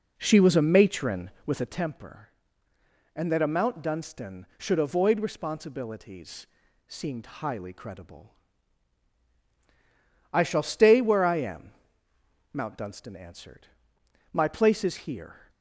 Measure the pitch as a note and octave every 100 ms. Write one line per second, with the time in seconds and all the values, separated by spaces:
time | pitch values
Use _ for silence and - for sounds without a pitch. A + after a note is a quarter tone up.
0 | _ _ - G#3 F#3 D#3+ D3+ F#3 G3+ -
1 | C3 F#2+ F2+ - - C#3 B2+ - E3 -
2 | G2 - G#2+ _ _ _ _ _ _ _
3 | _ - E3+ D#3+ D3+ E3 A#3 G3 D#3 D#3
4 | D#3 - G#2+ F#2 F#2 _ - E3+ D3 F3+
5 | G3 A3 G#3 - D#3+ D#3 D#3+ C3 A#2 A2
6 | - F#2 D#2 - - _ _ _ _ -
7 | D#3 A#2+ G#2 - D3+ A#2 F2+ - A2+ F#2
8 | E2+ D2 G#2+ _ _ _ _ _ _ _
9 | _ _ _ _ _ _ _ _ _ _
10 | _ _ _ E3 E3+ D#3+ - - A3 A#3+
11 | A3+ G#3 F3+ E3+ A#2 D#2+ - _ _ _
12 | _ _ _ _ _ C#3 A2+ F#2+ G#2 -
13 | A#2+ F#2 F2 F#2 - - _ _ _ _
14 | _ _ _ E3+ D#3 - A3 G#3+ F#3 -
15 | - A2 E2 - _ _